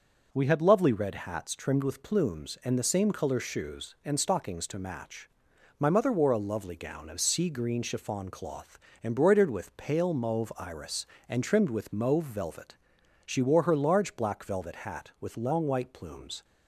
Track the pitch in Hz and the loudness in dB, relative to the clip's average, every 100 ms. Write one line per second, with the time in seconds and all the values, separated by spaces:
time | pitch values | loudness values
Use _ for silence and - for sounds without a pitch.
0 | _ _ _ 135 139 156 170 208 170 104 | _ _ _ -2 2 4 8 8 6 4
1 | 101 92 - 85 - - - 139 135 - | -2 -4 -6 -8 -6 -6 0 2 0 -6
2 | - 214 131 80 71 - 123 127 - 180 | -2 2 2 -2 -10 -8 -2 0 2 2
3 | 208 180 143 127 - 117 73 71 - - | 2 2 0 0 -2 -6 -6 -10 -14 -12
4 | - 143 - 180 - 85 - 101 92 82 | -4 -2 0 0 -2 -8 -8 -8 -8 -10
5 | - - - _ _ _ - _ 147 196 | -12 -16 -18 _ _ _ -20 _ 2 4
6 | 277 196 143 113 101 107 92 85 76 82 | 2 2 2 2 0 -4 -6 -10 -10 -12
7 | 82 85 - - 175 131 120 120 117 113 | -12 -2 0 2 0 0 -2 -2 -2 -6
8 | - 101 95 - 82 71 - - - - | -4 -6 -6 -8 -10 -10 -14 -20 -20 -10
9 | 113 117 170 208 185 101 - - - 156 | -4 4 6 6 4 0 -8 -12 -2 0
10 | 180 151 117 113 113 - 82 80 - - | 0 0 0 -2 -2 -8 -10 -10 -8 -8
11 | - - - 120 - 214 180 110 - 104 | -8 -18 -6 -4 2 4 4 0 -4 -2
12 | 120 156 151 107 85 - - - _ _ | 0 0 0 -6 -6 -8 -18 -20 _ _
13 | _ _ - - 127 160 165 151 143 190 | _ _ -4 0 4 4 4 2 4 2
14 | 196 - 107 101 - 95 85 73 107 90 | 0 -2 -2 -2 -6 -6 -6 -10 -10 -10
15 | - _ 101 - 120 160 151 131 127 - | -12 _ -10 -6 -2 0 0 -2 -4 -12
16 | 85 71 62 - _ _ | -14 -14 -14 -14 _ _